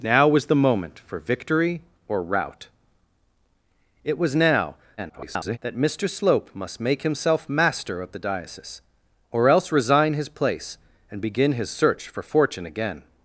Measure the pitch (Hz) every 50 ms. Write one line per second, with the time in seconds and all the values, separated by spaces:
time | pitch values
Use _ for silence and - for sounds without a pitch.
0 | - 110 117 131 143 151 151 151 - - 156 143 139 135 120 101 87 78 - -
1 | _ - 95 82 78 - 123 - - - 156 160 165 170 175 165 - _ _ _
2 | _ - 107 95 87 85 98 98 80 71 - _ - _ _ _ _ _ _ _
3 | _ _ _ _ _ _ _ _ _ _ _ _ _ _ _ _ _ _ _ _
4 | _ 139 156 156 175 151 127 156 165 165 147 113 87 76 - _ _ _ _ -
5 | 98 80 - - - - - 90 - 87 117 - - 120 113 117 135 151 - -
6 | 202 185 - - 202 190 151 110 - - _ 98 95 90 - - 113 123 143 135
7 | - 156 151 - - 165 160 151 - - 139 151 170 160 - - - - 95 87
8 | 92 90 - 95 90 101 98 92 82 - - - - - - - _ _ _ _
9 | _ _ _ _ _ _ - 117 120 131 151 185 - - 160 143 117 113 139 147
10 | 151 156 151 147 147 - _ - 143 123 90 78 - - - _ _ _ _ _
11 | _ _ 104 101 101 110 101 117 135 143 139 120 104 - - - 156 139 98 -
12 | - - _ 101 - - - 151 143 131 - 95 87 82 76 104 113 104 85 73
13 | - _ _ _